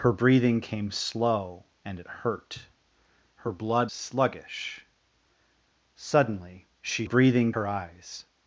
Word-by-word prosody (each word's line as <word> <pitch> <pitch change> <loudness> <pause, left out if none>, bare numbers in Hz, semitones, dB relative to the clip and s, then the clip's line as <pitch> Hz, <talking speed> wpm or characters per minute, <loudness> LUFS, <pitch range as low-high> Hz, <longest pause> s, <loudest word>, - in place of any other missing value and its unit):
Her 120 - +5
breathing 125 -1 +5
came 105 -2 -6
slow 100 -3 -2 0.2
and 100 -3 -10
it 85 - -17
hurt. - - -7 0.7
Her - - -5
blood 115 +1 0
sluggish. - - -3 1.1
Suddenly 95 - 0
she 115 - -2
breathing 120 0 +5
her 110 -2 -2
eyes. 90 -3 -8
110 Hz, 105 wpm, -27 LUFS, 95-120 Hz, 1.1 s, Her